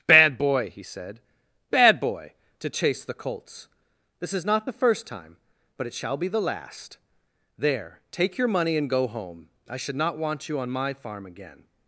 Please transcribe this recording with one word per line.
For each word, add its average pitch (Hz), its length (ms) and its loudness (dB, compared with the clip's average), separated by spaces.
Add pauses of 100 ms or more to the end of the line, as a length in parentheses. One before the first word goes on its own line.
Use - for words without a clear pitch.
"Bad 156 300 8
boy!" 135 320 2
he 98 140 -14
said, 95 360 -10 (500)
"bad 233 300 6
boy! 92 340 -4 (260)
to 156 100 -4
chase 143 340 0
the 127 100 -8
colts. - 540 -8 (520)
This 175 140 -6
is 175 120 -4
not 214 220 2
the 240 80 -6
first - 340 2
time, 85 300 -14 (400)
but 123 100 -4
it 120 60 -8
shall 131 240 -4
be 165 100 -2
the 202 140 -2
last. 101 560 -8 (600)
There 113 440 -2 (100)
take 185 260 0
your 247 100 2
money 170 300 2
and 147 120 0
go 131 180 2
home; 90 420 -10 (200)
I 127 80 -8
should 131 180 -6
not 156 220 -2
want 151 320 -4
you 147 100 -2
on 123 120 -4
my 131 220 -2
farm 107 320 -10
again." 90 440 -18 (180)